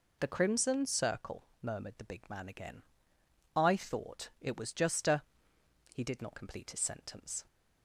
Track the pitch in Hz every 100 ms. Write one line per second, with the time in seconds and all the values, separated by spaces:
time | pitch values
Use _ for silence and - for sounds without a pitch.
0 | _ _ 139 - 190 233 262 262 277 -
1 | 123 - - - _ _ 123 104 98 -
2 | 107 95 - 101 95 - 92 - - _
3 | _ _ _ _ _ 160 165 196 - 117
4 | - - - _ - 117 113 - 165 -
5 | - 151 - _ _ _ _ _ - -
6 | 120 127 117 - 95 98 - - - -
7 | - - - - - _ _ _